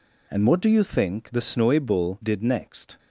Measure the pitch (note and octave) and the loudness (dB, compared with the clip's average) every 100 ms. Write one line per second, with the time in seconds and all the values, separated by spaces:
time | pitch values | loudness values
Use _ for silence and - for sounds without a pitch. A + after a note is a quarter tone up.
0 | _ _ _ G2+ G#2+ F3+ A3 A3 G3+ - | _ _ _ 0 2 2 4 2 2 0
1 | F#2 G#2 - A#2+ - - A#2 D3+ B2+ F#2+ | -2 -4 -6 -6 -4 0 2 2 0 0
2 | F2 F#2 G#2+ G#2 A#2 A#2+ - - - - | 0 -4 -4 -2 -2 -2 -6 -18 -18 -20
3 | _ | _